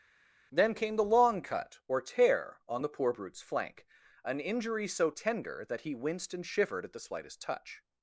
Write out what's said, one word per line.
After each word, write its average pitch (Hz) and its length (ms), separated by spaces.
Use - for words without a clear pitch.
Then 202 240
came 220 220
the 214 80
long 220 380
cut - 440
or 131 140
tear 170 680
on 123 180
the 147 60
poor 131 240
brute's 101 300
flank, - 460
an 135 160
injury 214 480
so 165 240
tender 135 600
that 117 140
he 151 120
winced 151 400
and 180 100
shivered - 400
at 92 80
the 113 80
slightest 80 400
touch. - 440